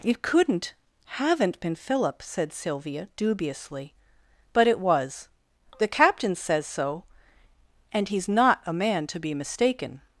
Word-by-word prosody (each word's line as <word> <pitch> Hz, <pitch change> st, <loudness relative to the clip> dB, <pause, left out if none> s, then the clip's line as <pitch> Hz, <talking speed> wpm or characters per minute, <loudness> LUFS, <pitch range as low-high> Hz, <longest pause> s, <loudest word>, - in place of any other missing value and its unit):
'It 240 Hz, 0 st, 0 dB
couldn't 365 Hz, +7 st, +2 dB, 0.3 s
haven't 280 Hz, -, 0 dB
been 170 Hz, -2 st, -4 dB
Philip,' 255 Hz, +8 st, -2 dB
said 155 Hz, 0 st, -5 dB
Sylvia, 150 Hz, +3 st, -7 dB
dubiously. 150 Hz, -9 st, -4 dB, 0.6 s
'But 235 Hz, -1 st, +6 dB
it 230 Hz, -, +4 dB
was. 165 Hz, -8 st, 0 dB, 0.5 s
The 215 Hz, -, +3 dB
captain 275 Hz, -, +4 dB
says 160 Hz, -4 st, -1 dB
so; 150 Hz, +4 st, -5 dB, 0.9 s
and 205 Hz, -2 st, -1 dB
he's 195 Hz, -2 st, -2 dB
not 235 Hz, +5 st, +5 dB
a 170 Hz, -, -4 dB
man 180 Hz, -3 st, 0 dB
to 175 Hz, -, -7 dB
be 155 Hz, -2 st, -5 dB
mistaken. 145 Hz, -, -2 dB
185 Hz, 135 wpm, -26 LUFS, 150-230 Hz, 0.9 s, But